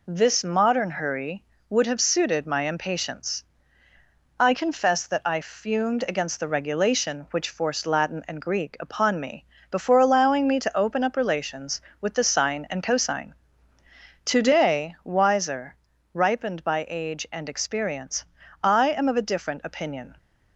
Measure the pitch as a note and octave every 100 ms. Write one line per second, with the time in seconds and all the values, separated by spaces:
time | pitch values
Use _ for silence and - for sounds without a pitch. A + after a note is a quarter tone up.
0 | - F3 G#3+ - F3+ F3+ G#3+ B3 G3 D3+
1 | D3 C3+ C3+ F#3+ _ _ _ G#3+ A#3+ A#3+
2 | - F4 D#4 D#3 D3+ C#3+ D3 E3 - F3
3 | - A#2 - - _ _ _ _ _ _
4 | _ _ _ - B3 B3+ D#4+ - F#3+ F3
5 | - E3+ E3+ D#3+ - - G#3+ A3 A3+ A#3
6 | - F#3+ F3 - D#3 D3+ C#3+ D3+ G3+ B3+
7 | D#3+ D3 C#3+ F3 - - D#3+ D3+ E3 D#3
8 | D3+ D#3+ - D#3 E3+ G3 D3 - - -
9 | G#3+ F3 C#3 - _ _ _ F#3+ - B3+
10 | C4 C4 C4+ C#4 C#4 C4+ - - G#3+ C4
11 | B3+ C4 A#3 D3+ C#3+ C3+ C#3 - - _
12 | G3+ - A#3+ - C#3 C#3+ D3 F#3 G3 B3
13 | - C#3 - - _ _ _ _ _ -
14 | - _ - B3 A#3 D#4 A#3 D3 D#3 E3+
15 | - F#3 G3 G3+ D#3 C3 C3 _ _ _
16 | _ E3+ F3+ A#3+ A3 F3 D#3+ D#3 D#3 E3+
17 | D#3+ D#3 - E3 D3+ - - A3 G#3 C#3
18 | C3 - - _ - - G3 G#3+ C4+ D4+
19 | C#4 A#3+ G#3+ F#3+ - C#3+ E3 - D#3 C#3
20 | C3 - _ _ _